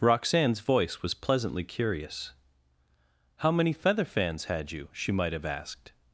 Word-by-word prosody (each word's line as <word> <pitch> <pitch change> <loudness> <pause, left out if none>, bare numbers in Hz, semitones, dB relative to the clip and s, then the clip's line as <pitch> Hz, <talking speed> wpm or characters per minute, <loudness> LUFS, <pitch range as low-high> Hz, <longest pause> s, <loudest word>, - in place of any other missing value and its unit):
Roxanne's 120 +1 +4
voice 130 +4 +2
was 90 -1 0
pleasantly 115 -9 0
curious. 90 -6 -4 1.0
"How 155 +1 +3
many 165 0 +3
feather 190 +7 +2
fans 90 - -2
had 80 -4 -4
you?" 75 -3 -9
she - - -2
might 90 -4 0
have 80 - -6
asked. 75 -1 -7
105 Hz, 145 wpm, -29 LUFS, 80-135 Hz, 1.0 s, Roxanne's